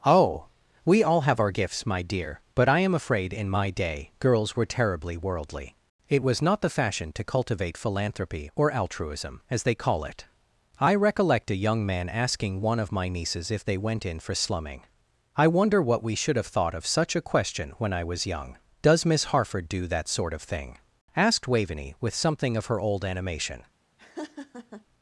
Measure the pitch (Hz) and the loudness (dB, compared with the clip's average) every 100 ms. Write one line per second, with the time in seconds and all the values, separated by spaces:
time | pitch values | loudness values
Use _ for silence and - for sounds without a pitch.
0 | 139 180 123 73 - _ _ _ - 214 | 8 6 6 0 -10 _ _ _ 4 6
1 | 190 165 143 117 104 98 92 - - 92 | 6 4 4 4 2 2 -2 -2 -2 -2
2 | 90 98 76 - _ - 123 151 190 170 | -2 -4 -4 -10 _ 2 4 4 4 0
3 | - 113 92 110 98 101 98 92 87 73 | 0 0 0 -4 -2 0 0 -2 -4 -4
4 | 73 _ 131 117 107 - 113 - 113 85 | -10 _ 2 2 2 -2 -2 0 0 0
5 | 85 85 95 87 76 71 71 _ _ _ | -6 -6 -4 -4 -6 -10 -12 _ _ _
6 | _ 139 131 120 156 208 165 - 113 - | _ 2 2 2 2 2 0 0 -2 -2
7 | 80 - - 131 - 95 90 - 117 98 | -8 -8 -2 -2 -2 -2 -4 -4 -4 -2
8 | 104 - 92 80 76 - 147 135 92 - | -2 -4 -6 -6 -6 0 0 0 -4 -4
9 | 80 71 71 64 _ 120 131 117 - 90 | -8 -6 -10 -14 _ -2 -2 0 0 -2
10 | 71 - - _ _ _ _ _ 147 202 | -4 -12 -20 _ _ _ _ _ 2 4
11 | 208 - 185 123 - 95 107 110 101 90 | 2 2 2 2 2 0 2 2 0 0
12 | 87 110 123 - 104 95 107 117 104 101 | -2 -2 -2 -2 -4 -2 0 0 -2 -2
13 | 90 90 80 87 82 107 - 95 110 113 | -2 -4 -4 -6 -4 -4 -2 -2 -2 -4
14 | 92 82 - 92 - 92 78 67 - _ | -4 -8 -6 -4 -2 -4 -6 -12 -18 _
15 | _ _ _ - 160 170 208 202 123 117 | _ _ _ 2 4 4 4 2 2 0
16 | 113 107 - 123 - 110 82 85 - - | 0 -2 0 -2 0 0 0 -2 -2 0
17 | 170 175 - 143 98 - 73 - 110 87 | 0 -2 0 0 0 -6 -10 -4 -2 -2
18 | 85 87 - 80 65 - _ _ 151 160 | -2 -4 -4 -6 -8 -16 _ _ 4 6
19 | 165 156 - 143 110 95 85 92 90 85 | 4 2 2 0 0 -4 -4 -4 -2 -2
20 | - - 87 78 - 80 65 - _ _ | -2 -4 -4 -4 -6 -8 -8 -16 _ _
21 | _ - 214 220 - 120 98 78 67 - | _ 2 2 2 0 0 0 -4 -8 -6
22 | 117 - 165 151 131 110 - 110 104 101 | -4 0 -2 0 -2 -2 -2 -2 0 -2
23 | 98 92 92 80 - 62 - _ _ _ | -2 -4 -4 -4 -6 -10 -16 _ _ _
24 | - - 302 - 277 247 233 214 _ _ | -18 -14 -12 -14 -16 -18 -18 -20 _ _